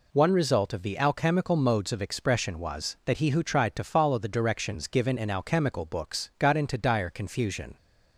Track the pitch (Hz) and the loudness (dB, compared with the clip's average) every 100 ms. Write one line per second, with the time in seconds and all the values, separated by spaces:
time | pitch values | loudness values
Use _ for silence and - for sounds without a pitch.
0 | _ 139 165 185 139 120 98 101 101 92 | _ 4 4 4 4 2 2 -4 -6 0
1 | 143 - 165 180 - 165 127 110 98 104 | 0 2 2 2 2 2 4 2 0 -4
2 | 98 - - 120 - 82 82 73 - - | -6 -2 0 0 0 -6 -6 -6 -8 -8
3 | - 123 151 147 - 147 113 - 101 165 | -4 0 2 0 2 2 2 -2 0 2
4 | 151 123 107 117 113 107 - 82 - 131 | 2 0 -2 0 0 0 -4 -6 -2 0
5 | 120 127 107 95 - 165 139 - 80 87 | 0 -2 -2 -4 0 0 0 -2 -6 -6
6 | 78 - - _ 143 151 147 123 131 113 | -6 -8 -8 _ 2 2 -2 -2 0 0
7 | 87 - 98 - 107 - - - _ _ | -2 -8 -8 -2 -2 -4 -12 -16 _ _
8 | _ | _